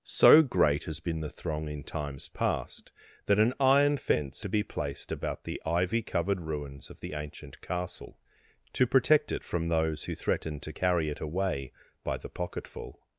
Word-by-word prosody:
So 155 - +9
great 75 - +2
has 80 -1 -1
been 80 -1 -3
the 75 - -4
throng 75 0 -4
in 75 -1 -6
times 70 -2 -4
past, - - -3 0.4
that 100 0 +4
an 110 +4 +4
iron 140 +2 +5
fence 75 - 0
to 100 - -4
be 105 +2 +1
placed 70 -8 -5
about - - -4
the - - -5
ivy 90 +7 +1
covered 90 0 -1
ruins 75 -4 -5
of - - -14
the - - -6
ancient 75 -1 -8
castle, 90 0 -4 0.5
to 125 - +3
protect 140 +5 +4
it - - -3
from 85 -1 -2
those 80 -2 +1
who - - -3
threatened 75 -2 -2
to 75 - -5
carry 85 -1 +1
it 75 - -5
away 80 -4 -2 0.3
by - - -1
the - - -9
pocketful. 90 0 -7
80 Hz, 175 wpm, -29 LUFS, 75-100 Hz, 0.5 s, So